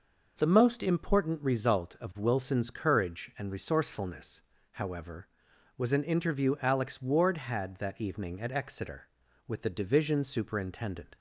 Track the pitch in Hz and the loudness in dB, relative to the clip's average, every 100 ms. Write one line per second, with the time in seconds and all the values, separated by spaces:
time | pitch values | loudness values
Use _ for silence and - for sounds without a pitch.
0 | _ _ _ - 156 196 240 - 196 175 | _ _ _ 0 6 8 6 4 0 0
1 | - 202 160 160 143 117 113 98 87 - | 4 2 2 -2 2 2 4 2 0 -10
2 | 107 101 110 131 127 127 117 - 160 127 | -12 -2 2 2 2 0 0 -2 2 2
3 | 90 85 - - 101 95 - 160 - - | 2 -6 -14 -8 -6 -6 0 0 0 -4
4 | 95 85 - - _ _ _ - 98 87 | -6 -6 -14 -16 _ _ _ -8 -6 -6
5 | 82 82 - _ _ _ _ - 123 139 | -10 -14 -14 _ _ _ _ -6 0 0
6 | 151 170 165 139 135 139 131 135 131 - | 2 0 0 0 0 2 0 0 -2 -6
7 | 127 151 180 165 123 113 92 95 101 - | 0 2 2 0 -4 -4 -4 -4 -6 -4
8 | 104 92 90 90 120 135 - - - 67 | -6 -4 -6 -6 -4 -6 -6 -8 -8 -10
9 | - _ _ _ - 110 107 90 95 139 | -16 _ _ _ -8 -4 -2 -2 2 2
10 | 151 147 139 - 107 107 95 - 110 85 | 4 0 0 -2 -2 -2 -4 -4 -6 -6
11 | - - | -12 -20